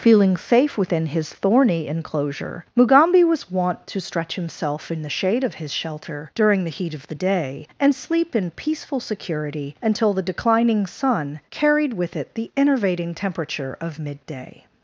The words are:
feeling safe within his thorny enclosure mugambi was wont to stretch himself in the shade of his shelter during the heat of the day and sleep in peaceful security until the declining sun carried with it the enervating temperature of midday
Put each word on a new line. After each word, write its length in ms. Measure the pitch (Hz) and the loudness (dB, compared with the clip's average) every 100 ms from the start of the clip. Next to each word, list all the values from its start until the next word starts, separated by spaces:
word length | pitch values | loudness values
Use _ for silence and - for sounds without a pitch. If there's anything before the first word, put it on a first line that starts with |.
feeling 340 | 233 214 196 | 8 8 6
safe 440 | 180 - 240 294 - | 2 4 4 4 -2
within 260 | 185 165 | -2 0
his 260 | 160 160 151 | 0 -4 -6
thorny 540 | - 196 240 247 165 | -2 2 4 4 0
enclosure 800 | 151 160 160 151 143 143 - - - | -2 -6 -4 -4 -4 -6 -8 -10 -4
mugambi 480 | - 233 269 339 359 | 2 6 6 6 4
was 280 | 339 330 - | 4 2 -2
wont 340 | 185 180 175 | -2 0 -2
to 160 | - 196 | -6 -8
stretch 320 | - 170 160 | -4 -6 -4
himself 560 | - 170 - 156 151 - | -6 -6 -4 -4 -4 -6
in 140 | 160 | -6
the 80 | 151 | -6
shade 320 | - 190 240 | -2 0 0
of 100 | 247 | -2
his 180 | - 151 | -6 -8
shelter 600 | - 165 151 - 147 156 | -6 -6 -10 -10 -10 -8
during 300 | - 214 196 | 0 2 2
the 100 | 170 | 0
heat 220 | - 170 | -4 -6
of 100 | 147 | -6
the 80 | - | -10
day 560 | 147 185 185 135 143 156 _ | -4 0 0 -2 -8 -14 _
and 120 | 285 | 2
sleep 400 | - - 330 339 | 2 -2 -2 0
in 180 | 220 180 | -2 -2
peaceful 500 | - 302 311 - 262 | -4 -6 -6 -4 -6
security 760 | - 208 - 151 151 147 143 - | -4 -8 -4 -4 -4 -6 -8 -4
until 320 | 226 208 220 | -2 2 2
the 80 | 190 | 2
declining 640 | 180 180 233 226 233 214 | -2 -2 2 4 4 2
sun 560 | 196 - 269 196 143 151 _ | -2 -2 0 0 -2 -8 _
carried 440 | - 302 294 294 | 0 2 4 0
with 200 | 202 175 | -2 -4
it 200 | 165 - | -4 -6
the 140 | - 226 | -6 -4
enervating 580 | - 285 262 202 175 170 | 2 2 4 2 0 -4
temperature 600 | 165 196 175 151 - 135 - | -4 -4 -4 -6 -4 -6 -6
of 180 | 165 151 | -8 -6
midday 680 | 147 139 - 135 127 - _ _ | -8 -8 -10 -12 -12 -18 _ _